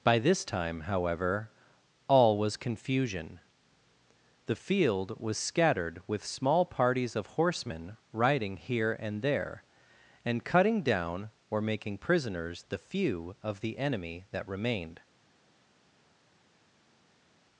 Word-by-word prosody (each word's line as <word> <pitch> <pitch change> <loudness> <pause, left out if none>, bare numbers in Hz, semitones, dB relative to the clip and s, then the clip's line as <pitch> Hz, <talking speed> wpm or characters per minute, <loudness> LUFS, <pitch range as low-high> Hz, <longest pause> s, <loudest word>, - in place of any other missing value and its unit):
By 115 -1 +7
this 185 +10 +4
time, 85 - -3
however, 90 +4 -1 0.6
all 120 -6 +8
was 105 0 0
confusion. 120 -7 -3 1.1
The - - 0
field 110 - +1
was 110 -2 -3
scattered 110 - +2
with 105 -5 -3
small 155 +7 +3
parties 125 -4 +1
of 110 -4 -3
horsemen 110 - -2
riding 115 -4 +2
here 110 +5 -1
and 105 -1 -5
there, 140 0 -1 0.6
and 120 0 -1
cutting 205 +5 +5
down 90 - -1 0.2
or 105 0 0
making 105 -1 -3
prisoners 95 - -1
the 100 - -4
few 95 - -3
of 105 -2 -5
the 110 -1 -5
enemy 95 -11 -3
that 95 -1 -6
remained. 100 -4 -4
110 Hz, 115 wpm, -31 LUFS, 95-130 Hz, 1.1 s, all